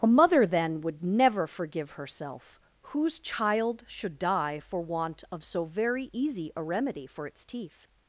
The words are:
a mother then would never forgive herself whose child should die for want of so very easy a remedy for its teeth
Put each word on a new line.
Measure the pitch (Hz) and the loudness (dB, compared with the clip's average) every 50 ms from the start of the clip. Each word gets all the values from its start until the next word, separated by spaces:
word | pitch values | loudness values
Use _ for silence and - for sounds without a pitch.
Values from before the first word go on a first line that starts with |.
| - | 6
a | |
mother | 220 233 269 320 330 359 285 220 | 8 8 8 8 8 8 6 6
then | 170 175 165 165 160 160 156 | 6 4 2 2 0 -2 -2
would | 156 165 151 151 175 | -4 -4 -4 -2 -2
never | 180 196 226 262 254 214 196 165 | 0 4 6 6 6 6 2 -4
forgive | 151 - - 175 151 151 165 147 - | -4 -4 -8 -8 -4 -4 -6 -6 -6
herself | - - 143 135 - - 160 143 127 127 - - - _ _ _ _ _ - - | -10 -12 -8 -8 -6 -6 -6 -8 -10 -12 -16 -20 -20 _ _ _ _ _ -18 -6
whose | - 294 302 330 - - | -2 0 0 0 0 -2
child | - - - - 220 208 208 220 226 233 233 233 - | -4 -6 -4 0 2 2 2 2 2 0 -2 -6 -12
should | - - - - 190 151 | -16 -12 -8 -8 -8 -6
die | 135 180 175 196 180 147 147 147 151 | -2 0 0 2 2 0 -2 -4 -6
for | - - - 180 | -8 -6 -6 -6
want | 170 160 170 165 165 165 156 - - _ | -4 -4 -2 -2 -2 -4 -6 -10 -12 _
of | 175 165 156 | -10 -6 -4
so | - - 180 165 | -2 -2 -2 -2
very | 160 160 202 226 240 247 262 269 - | -4 -4 -2 -2 0 -2 -4 -6 -8
easy | - 233 269 311 262 185 160 151 - | -4 -2 -2 -2 -2 -4 -8 -6 -6
a | 170 160 | -8 -4
remedy | 156 170 214 269 277 196 147 131 | -2 -2 -2 -2 -2 -4 -8 -12
for | 127 - - 147 | -12 -10 -10 -10
its | 139 _ - - | -10 _ -10 -10
teeth | - - 240 214 151 - - - _ _ _ _ | -8 -8 -10 -10 -10 -14 -20 -20 _ _ _ _